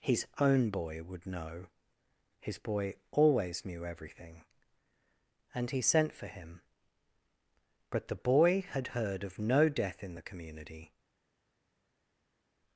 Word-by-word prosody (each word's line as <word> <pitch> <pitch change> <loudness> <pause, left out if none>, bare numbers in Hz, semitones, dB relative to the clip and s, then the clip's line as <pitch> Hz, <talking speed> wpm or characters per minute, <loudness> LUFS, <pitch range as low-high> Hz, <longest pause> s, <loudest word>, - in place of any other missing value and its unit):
His 125 -4 +1
own 135 -5 +4
boy 80 -4 -5
would 90 +1 -12
know, 85 -1 -8 0.7
his - - -7
boy 100 -2 -4 0.2
always 125 - +3
knew 85 -2 -8
everything, 80 0 -12 1.1
and 120 -1 -3
he 130 0 -2
sent 155 +4 +5
for 150 -5 -12
him; 85 -4 -14 1.3
but - - -3
the - - -4
boy 170 +9 +4
had 135 -9 -5
heard 100 -4 -3
of 95 -1 -9
no 130 +9 +4
death 105 -8 -4
in 90 -3 -9
the 85 - -12
community. 80 -2 -13
95 Hz, 120 wpm, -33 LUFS, 85-130 Hz, 1.3 s, sent